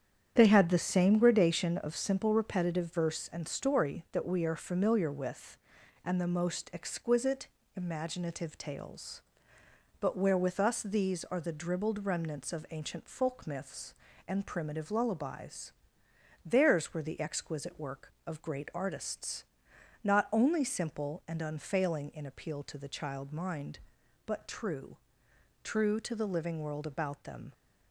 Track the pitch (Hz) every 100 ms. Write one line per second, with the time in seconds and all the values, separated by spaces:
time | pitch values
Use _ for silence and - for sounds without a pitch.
0 | _ _ _ - 220 208 170 175 - 190
1 | 180 214 240 214 170 170 175 170 - -
2 | - 190 220 220 214 190 175 175 170 -
3 | 160 - - 170 160 - 269 277 147 156
4 | - 180 - 180 165 170 - 180 208 226
5 | 160 139 127 - - - _ - - _
6 | - 180 175 175 175 - - - - -
7 | - 240 262 269 - _ _ - 175 156
8 | 165 180 175 - 160 - - 143 - -
9 | - - _ _ _ - - - _ _
10 | 196 - 196 185 180 - 208 - 202 208
11 | 190 180 - 180 160 151 165 180 214 208
12 | 202 175 165 147 - 160 156 160 151 165
13 | - - 254 254 - 139 - - - -
14 | - - - 190 - 180 156 151 151 214
15 | 240 165 139 131 147 - - _ _ _
16 | _ _ _ - 160 233 302 180 - 165
17 | 151 - 151 - - 151 - - 143 139
18 | - _ - 156 - 139 147 165 190 147
19 | - - - - - _ _ - - -
20 | 202 202 - 220 262 339 254 - 160 -
21 | 143 151 - 165 156 156 - 190 185 156
22 | 143 151 143 - - 143 143 143 143 -
23 | 147 135 139 151 185 156 143 151 - _
24 | _ _ - 208 - - 214 139 - 139
25 | _ _ _ _ _ _ - 214 214 214
26 | - 220 208 175 160 165 151 147 151 143
27 | 147 143 - 127 110 - _ _ _